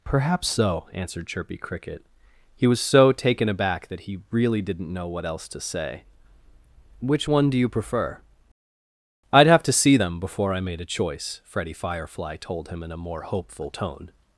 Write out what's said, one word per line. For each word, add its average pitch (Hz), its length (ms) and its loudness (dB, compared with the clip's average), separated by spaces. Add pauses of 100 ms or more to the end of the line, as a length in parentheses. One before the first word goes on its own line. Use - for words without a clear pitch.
"Perhaps 147 440 0
so!" 95 460 0
answered 87 340 -8
Chirpy - 300 -8
Cricket. - 460 -10 (520)
He 127 120 4
was 120 140 4
so 135 300 6
taken 123 380 0
aback 95 380 -2
that 90 140 -10
he 95 200 -10 (100)
really 117 300 2
didn't 90 300 -6
know 90 160 -6
what 85 180 -6
else 80 240 -6
to - 120 -12
say. 78 420 -6 (960)
"Which 143 300 0
one 143 220 4
do 127 80 2
you 123 120 2
prefer?" 110 520 -4 (1080)
"I'd 143 160 8
have 165 160 8
to 135 100 0
see 139 240 6
them 87 260 2
before 98 340 -2
I 92 60 -2
made 90 200 -4
a 87 60 -10
choice," - 580 -6
Freddie 82 280 -6
Firefly 80 640 -8
told 82 320 -8
him 85 140 -8
in 82 100 -10
a 82 40 -10
more 85 260 -8
hopeful 80 480 -6
tone. 76 440 -8 (260)